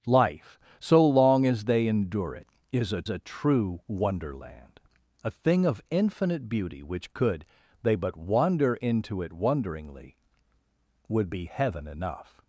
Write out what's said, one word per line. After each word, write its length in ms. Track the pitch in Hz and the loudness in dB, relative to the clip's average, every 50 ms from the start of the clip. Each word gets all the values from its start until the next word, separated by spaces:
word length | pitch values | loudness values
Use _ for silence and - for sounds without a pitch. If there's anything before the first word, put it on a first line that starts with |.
| _ | _
Life, 540 | 120 123 131 123 90 78 80 - - - _ _ - - _ | 4 4 4 4 4 0 -8 -18 -20 -20 _ _ -20 -20 _
so 260 | - - 165 160 160 | 2 4 6 6 6
long 400 | 151 135 131 131 135 135 131 131 | 6 6 6 8 8 6 6 4
as 200 | 127 127 107 104 | 2 2 0 0
they 220 | 113 117 113 117 | 0 2 2 2
endure 480 | 113 107 107 101 90 95 104 92 76 62 | 2 2 0 0 0 -2 -4 -4 -4 -8
it, 120 | - - _ _ _ _ _ | -10 -16 _ _ _ _ _
is 200 | - 123 117 92 | -2 -2 0 0
a 120 | 107 87 82 - | -2 -4 -4 -6
a 120 | 98 90 | -8 -8
true 640 | _ - - - - 147 143 123 107 92 87 85 _ | _ -12 -12 -2 2 2 2 4 2 0 -4 -8 _
wonderland, 920 | - 107 90 104 101 95 87 80 73 67 69 - - - - 62 - _ - _ _ _ _ _ _ _ _ - | -8 -2 0 0 0 0 -2 -6 -8 -10 -12 -16 -16 -18 -20 -20 -20 _ -20 _ _ _ _ _ _ _ _ -8
a 80 | 110 | -8
thing 340 | - _ _ 160 175 180 185 | -8 _ _ 0 2 2 2
of 180 | 165 117 104 - _ | 0 0 -4 -8 _
infinite 580 | 156 180 208 208 - - 196 180 170 151 123 107 | -2 0 0 0 -2 -2 -2 -2 -2 -4 -4 -4
beauty, 340 | 113 110 92 80 - 69 | -4 -2 -2 -4 -8 -12
which 300 | 71 73 90 90 - - | -10 -8 -8 -8 -8 -12
could 320 | _ - 135 117 90 82 - _ _ _ _ _ _ _ | _ -2 0 0 0 -4 -10 _ _ _ _ _ _ _
they 120 | - 113 110 | 0 0 0
but 220 | 92 87 92 - | 0 -2 -6 -6
wander 580 | 80 82 90 104 120 147 185 185 156 143 127 120 | -8 -6 0 0 2 2 2 2 2 2 0 0
into 480 | - 123 120 117 113 104 - 107 92 | 0 -2 0 0 0 -2 -2 -6 -6
it 100 | 87 80 | -6 -6
wonderingly, 840 | - 82 95 120 147 147 113 92 78 78 76 76 69 65 64 65 _ _ _ _ _ _ _ _ _ _ _ _ _ _ _ _ _ _ _ - | -6 -4 -2 0 0 0 -2 -4 -8 -8 -12 -14 -16 -18 -20 -20 _ _ _ _ _ _ _ _ _ _ _ _ _ _ _ _ _ _ _ -4
would 200 | 107 110 104 87 | -2 -2 -2 -2
be 160 | 101 90 87 | -6 -10 -10
heaven 420 | 82 - - 139 123 85 76 73 | -10 -4 -4 -4 -2 -2 -6 -12
enough. 540 | 76 71 76 92 90 73 - - - _ _ _ | -12 -10 -8 -8 -8 -8 -10 -16 -20 _ _ _